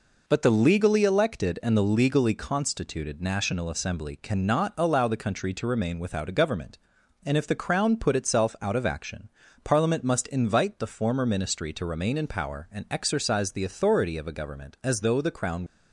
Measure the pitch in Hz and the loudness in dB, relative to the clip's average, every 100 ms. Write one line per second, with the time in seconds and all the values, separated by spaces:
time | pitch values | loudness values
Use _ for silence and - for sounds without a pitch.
0 | _ _ _ 151 131 110 123 208 208 214 | _ _ _ 4 6 6 6 6 6 4
1 | 202 196 220 - - - 117 110 101 107 | 4 4 0 0 -2 -2 2 2 4 4
2 | 131 139 117 101 - 143 143 - 87 82 | 4 4 2 0 -4 -4 -4 -6 -8 -6
3 | 76 73 90 98 - 90 85 82 92 85 | -8 -6 -4 -2 -2 -4 -4 -4 -4 -4
4 | 73 73 - 98 95 127 202 - 165 143 | -6 -10 -4 0 2 0 -2 -2 0 2
5 | 120 110 107 95 95 95 117 123 87 85 | 2 -2 -4 -4 -4 -4 -2 -2 -2 -4
6 | 85 80 78 92 160 98 65 - _ _ | -6 -6 -2 0 0 0 -8 -18 _ _
7 | _ _ 143 151 - 147 - 180 220 226 | _ _ -2 -2 0 -4 0 0 2 2
8 | - 135 - 120 110 - 101 117 113 69 | 2 0 0 2 2 -2 -4 -2 -2 -4
9 | - - 107 _ - _ - 151 160 165 | -10 -16 -18 _ -20 _ 2 2 4 0
10 | 127 127 - 135 117 117 104 - 110 - | 0 0 0 0 2 2 0 -4 -8 -2
11 | 110 131 123 98 92 - 78 78 87 80 | -2 0 0 0 -2 -4 -6 -6 -6 -2
12 | 95 151 151 104 71 71 78 101 - 156 | -2 -2 -4 -4 -6 -8 -12 -14 -8 -6
13 | - 147 - 107 101 - 92 - 196 214 | -2 -2 0 0 -2 -4 -6 0 2 2
14 | 90 80 76 78 73 69 71 _ 127 117 | 2 -2 -6 -8 -8 -10 -14 _ -4 0
15 | 110 127 156 - 92 85 90 _ _ | 0 0 -2 -4 -4 -4 -6 _ _